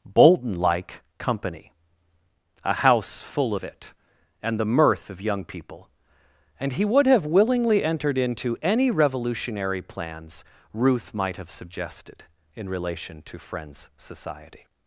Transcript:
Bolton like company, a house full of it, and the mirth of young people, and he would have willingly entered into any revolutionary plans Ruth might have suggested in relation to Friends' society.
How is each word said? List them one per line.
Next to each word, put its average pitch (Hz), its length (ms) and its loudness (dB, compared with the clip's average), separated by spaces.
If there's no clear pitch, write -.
Bolton 123 540 6
like 87 420 0
company, 101 560 -6
a 95 100 0
house 120 480 2
full 120 340 -2
of 95 120 -4
it, - 280 -14
and 113 160 -2
the 110 60 0
mirth 117 460 4
of 92 100 -12
young 101 240 -2
people, - 440 -14
and 135 140 -4
he 170 100 0
would 240 220 4
have 226 200 4
willingly 220 580 2
entered 147 340 0
into 123 440 0
any 233 300 2
revolutionary 117 920 0
plans 80 600 -10
Ruth 123 400 0
might 95 240 -2
have 90 120 -10
suggested - 760 -12
in 101 140 -8
relation 87 540 -6
to - 160 -14
Friends' 78 580 -12
society. 78 680 -14